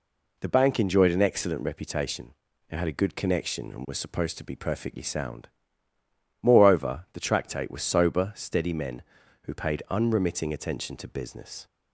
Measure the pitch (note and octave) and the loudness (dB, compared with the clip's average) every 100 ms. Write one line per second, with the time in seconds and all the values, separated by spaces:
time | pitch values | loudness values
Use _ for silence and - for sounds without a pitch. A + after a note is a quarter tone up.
0 | _ _ _ _ F2+ C3 C3+ - G2 F#2+ | _ _ _ _ 0 4 4 4 4 6
1 | F2+ F2+ G2 - F#2 D2 D2 - E2 D2+ | 6 6 2 0 -4 -4 -4 -6 -6 -4
2 | C#2+ - A#1+ _ _ _ _ D#2+ E2+ D2 | -4 -6 -12 _ _ _ _ -4 -4 0
3 | F#2+ - F#2 F2+ - - A1 G1+ C2 C2+ | -2 0 0 0 -2 -8 -10 -10 -8 -8
4 | - - E2 - - C2 - C#2+ - - | -6 -4 -4 -4 -12 -8 -6 -6 -8 -10
5 | C#2 D#2 C2 A1+ - _ _ _ _ _ | -8 -6 -6 -10 -18 _ _ _ _ _
6 | _ _ _ _ A#2 A#2+ G2+ F2+ C2 C2+ | _ _ _ _ 6 10 10 6 0 -8
7 | - E2+ - G2+ - C#2+ A#1+ - - F2 | -10 -10 -2 -2 -2 -8 -6 -8 0 2
8 | F2 F2 G2 - - F2+ E2 D#2+ C#2 B1 | 4 2 -2 -6 -4 -2 -2 -4 -4 -8
9 | - _ _ _ - D#2+ D#2+ D2+ - G2+ | -16 _ _ _ -12 -6 -4 -4 -4 0
10 | A#2 A2 F#2 - D#2 D2 - C#2+ - C2 | 2 2 0 -2 -4 -4 -6 -6 -8 -12
11 | C2+ C2+ A#1+ A1 - - - _ _ | -10 -10 -10 -12 -16 -18 -20 _ _